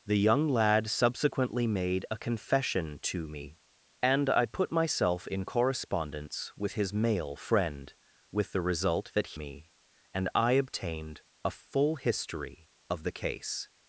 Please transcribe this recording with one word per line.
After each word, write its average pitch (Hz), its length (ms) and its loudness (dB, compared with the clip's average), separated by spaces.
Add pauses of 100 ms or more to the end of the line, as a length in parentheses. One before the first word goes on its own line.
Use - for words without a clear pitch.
The 104 140 2
young 113 320 6
lad 110 400 4
subsequently 123 760 0
made 92 420 0
a - 80 -4
confession 107 840 -2
to 82 240 -4
me, 76 320 -10 (420)
and 135 300 2
I 120 160 4
put - 240 -2
myself 113 560 0
in 95 180 -2
correspondence 82 1120 -2
with 101 160 -2
his 101 180 0
male 98 440 0
friend, 76 580 0 (380)
with 101 200 0
the 95 100 0
result 87 520 0
that - 240 -2
me 73 340 -12 (420)
and 95 200 0
I 117 200 2
obtained 82 680 -4 (200)
a 92 80 0
full 147 460 -2
history 73 720 -4 (200)
of 80 140 -2
the 87 80 0
case. - 560 -6 (220)